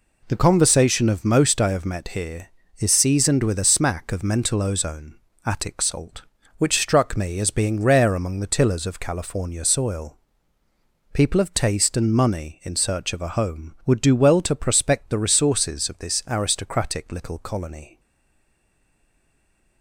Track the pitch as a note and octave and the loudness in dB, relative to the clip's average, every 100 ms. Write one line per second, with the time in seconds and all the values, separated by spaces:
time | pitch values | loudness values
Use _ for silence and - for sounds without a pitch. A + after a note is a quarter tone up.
0 | _ _ - B2+ E3 F#3 D#3 C#3 B2+ - | _ _ -6 2 4 6 4 4 4 2
1 | A2+ G2+ G#2+ A#2+ C#3+ - G2+ F#2+ F#2+ F2 | 0 0 2 4 2 2 0 -2 -6 -8
2 | - G2 E2 E2 - _ _ - G#2 - | -8 -8 -8 -10 -16 _ _ -6 0 2
3 | C3 C#3+ C#3+ C#3 A2 G2 F#2 - D3+ E2+ | 2 2 2 2 0 0 0 2 0 -2
4 | - F#2 G2+ A2+ A#2 G#2+ G2 G2 E2 D#2 | -8 -6 -2 -2 0 -2 -2 -2 -6 -8
5 | D2+ - _ _ - G2 - - - - | -16 -20 _ _ -6 -6 -8 -4 -6 -6
6 | E2 - _ _ _ - D#3 - - D3+ | -14 -18 _ _ _ -4 -2 0 2 2
7 | B2+ - F2+ F2+ G#2 - G#2+ G#2+ A2+ C#3 | 2 -2 -4 -2 -2 0 -2 0 4 6
8 | A2+ F#2 F2+ F#2+ G2+ - B2 F2+ F#2 - | 6 2 -2 -6 -4 2 2 2 -6 -8
9 | - F2 - G2 F2 E2+ E2 - B2 E2+ | -8 -8 -6 -6 -6 -4 -2 0 -2 -6
10 | D2+ _ _ _ _ _ _ _ _ _ | -10 _ _ _ _ _ _ _ _ _
11 | _ - C#3+ F#3 F#3 - A2 G2+ - B2 | _ 0 2 2 -2 -2 -2 0 -2 0
12 | A2 A2+ B2+ F2 D2+ - F#2 E2+ - F#2 | 2 4 2 0 -8 -12 -8 -4 -4 -4
13 | - F2+ E2+ A#2 G#2 D#2 D#2+ - - B2 | -6 -6 -4 -2 -2 -6 -16 -8 0 2
14 | C#3 B2 C#3 F3 - D3 - - - C#3 | 4 6 6 4 2 -2 0 0 0 -2
15 | - A2 G#2+ - D3 C3 - D2 - D#2+ | -2 -4 0 2 2 0 -4 -6 -8 -8
16 | E2+ - - A2+ G2+ - G2 - - - | -6 -6 -4 -4 -2 -4 -2 -4 -4 -6
17 | - F2 - E2 - G#2 E2 D#2 D2 _ | -8 -12 -10 -12 -8 -8 -8 -14 -18 _
18 | _ _ _ _ _ _ _ _ _ _ | _ _ _ _ _ _ _ _ _ _
19 | _ _ _ _ _ _ _ _ | _ _ _ _ _ _ _ _